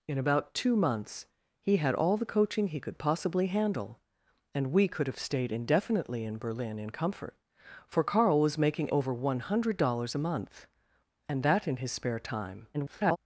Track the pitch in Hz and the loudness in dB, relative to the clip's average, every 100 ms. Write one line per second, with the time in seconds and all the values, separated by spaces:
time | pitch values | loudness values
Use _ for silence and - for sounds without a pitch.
0 | - 139 135 143 - - 247 226 160 113 | -4 -2 2 2 0 -2 2 4 4 2
1 | 104 - - _ _ _ - 196 147 - | -4 -14 -16 _ _ _ 0 2 2 2
2 | 165 208 226 208 214 - 202 151 - - | 2 2 0 2 2 2 -2 -4 -8 -4
3 | 147 160 180 180 185 202 214 151 101 113 | -2 0 0 0 0 0 0 -2 -8 -12
4 | _ _ _ _ _ 139 135 175 196 - | _ _ _ _ _ -4 2 2 2 0
5 | 135 - - 135 123 117 120 160 - 214 | -4 -4 -4 -2 -2 -4 2 2 4 -2
6 | - 120 110 110 117 113 117 107 107 - | -2 -6 -6 -6 -6 -4 -6 -6 -8 -4
7 | 170 - - _ _ _ - - _ - | -4 -4 -12 _ _ _ -20 -20 _ -2
8 | 151 214 226 151 151 151 151 151 151 143 | 2 4 4 4 4 4 0 2 0 0
9 | 131 120 135 127 117 208 226 196 139 120 | 0 -2 -2 -2 -2 0 0 2 2 2
10 | 120 143 160 143 95 - - _ _ _ | -2 -2 -2 -4 -6 -14 -20 _ _ _
11 | _ _ - 135 139 196 - 120 123 - | _ _ -6 0 2 2 0 -4 -4 -4
12 | 123 113 - 113 95 98 104 147 139 - | -4 -4 -4 -6 -6 -10 -8 -6 -6 -2
13 | 196 165 | 0 0